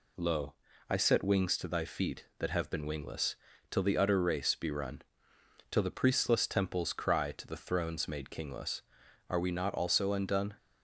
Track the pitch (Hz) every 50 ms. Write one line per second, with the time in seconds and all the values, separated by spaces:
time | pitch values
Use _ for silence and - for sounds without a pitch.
0 | _ _ _ - 85 85 82 76 71 73 - _ _ _ - - - - - 98
1 | - - 131 - - 95 101 95 92 85 - - - 82 85 85 80 - - -
2 | 95 80 67 - - _ _ _ - - 87 87 82 - - 78 73 76 78 78
3 | 71 - - - - - - _ _ - - - _ _ - 104 92 98 80 76
4 | 98 98 101 95 90 87 80 73 - - - _ - 78 71 73 69 64 71 73
5 | - _ _ _ _ _ _ _ _ _ _ - _ _ - 113 95 90 - -
6 | - 131 127 - - - 117 - - - - 107 95 - - 90 85 - - -
7 | - 95 87 78 73 73 73 - - - 82 - - - 90 87 85 82 82 78
8 | - - 76 71 67 - - - 78 71 64 55 53 - - - _ _ _ -
9 | - - - _ _ - 90 87 90 90 87 87 92 98 - - 87 90 - -
10 | 101 98 101 98 98 92 98 98 101 104 101 _ _ _ _ _